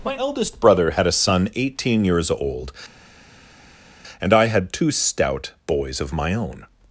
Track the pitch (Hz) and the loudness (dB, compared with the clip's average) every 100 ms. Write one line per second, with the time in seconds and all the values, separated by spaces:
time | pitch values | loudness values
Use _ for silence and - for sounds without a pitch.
0 | 262 269 269 277 220 - 113 90 80 80 | -6 -4 -4 -2 -6 4 6 6 2 2
1 | 87 - - 92 95 - 135 - 131 110 | 0 0 0 2 0 -2 -6 -4 0 2
2 | 95 87 80 80 69 64 - - - - | 2 0 0 -2 -2 -6 -10 -14 -20 -20
3 | - - - - - - - - - - | -20 -20 -20 -20 -20 -20 -20 -20 -20 -20
4 | - - 92 107 113 107 92 - 165 - | -20 -6 4 4 6 2 -2 -2 -2 0
5 | - - 69 67 - _ - 76 67 65 | -4 -2 -2 -2 -10 _ -4 -2 -2 -6
6 | 73 76 78 107 104 50 - _ _ | -6 -4 -2 -2 -4 -10 -20 _ _